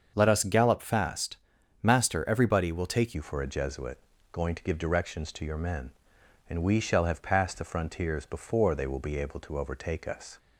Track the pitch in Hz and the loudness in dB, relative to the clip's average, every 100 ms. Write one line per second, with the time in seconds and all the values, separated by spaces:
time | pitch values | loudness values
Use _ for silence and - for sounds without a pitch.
0 | _ - 107 104 98 110 120 107 - 113 | _ 4 6 6 4 6 6 4 2 0
1 | 80 - - - _ _ _ _ 107 123 | 0 -4 -8 -10 _ _ _ _ 4 4
2 | - 82 - 113 113 98 87 82 90 120 | 4 -2 0 2 4 4 2 -2 -2 0
3 | 117 80 - 71 69 71 69 67 64 64 | 0 -4 -6 -4 -4 -2 -4 -4 -10 -10
4 | _ _ _ - 85 85 - 82 82 87 | _ _ _ -4 -2 -2 -4 -2 0 0
5 | - 85 78 - 78 78 85 80 67 _ | 0 -8 -10 -8 -6 -4 -4 -4 -8 _
6 | _ _ _ _ _ 85 90 107 - 95 | _ _ _ _ _ -2 2 2 4 2
7 | 85 82 - 95 90 - - 85 82 - | 2 -2 0 2 2 -4 -6 -6 -6 -4
8 | 85 76 - - - 113 101 71 65 67 | -4 -4 -6 -12 -4 2 2 2 -4 -4
9 | 76 71 71 - - 71 69 67 - 82 | -4 -4 -6 -8 -8 -6 -6 -6 -6 -6
10 | - - - - _ | -8 -10 -14 -20 _